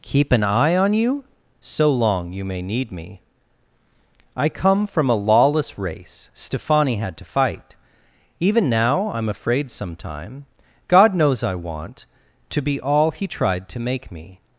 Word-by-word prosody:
"Keep 140 0 0
an 120 -4 +4
eye 120 - +3
on 195 +3 +3
you? 245 +6 0 0.4
So 150 -1 +1
long 105 -9 0
you 95 +1 -7
may 95 -1 -5
need 110 +7 -4
me." 90 +2 -12 1.1
"I 155 - +2
come 195 +5 +2
from 155 -10 0
a 120 - +4
lawless 115 +9 +3
race. 90 -5 -8
Stefani 150 -5 0
had 100 -3 -6
to - - -14
fight. - - -2 0.6
Even 200 - +2
now 130 - +1
I'm 110 -1 -3
afraid 120 +6 -2
sometime. 95 - -8 0.4
God 190 +3 +7
knows 145 - +2
I 95 - -1
want 85 -3 -9 0.4
to 150 - -1
be 140 0 -2
all 150 +4 +2
he 195 +6 -6
tried 95 - -2
to 120 - -9
make 125 0 -4
me." 90 +2 -15
125 Hz, 155 wpm, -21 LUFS, 95-155 Hz, 1.1 s, God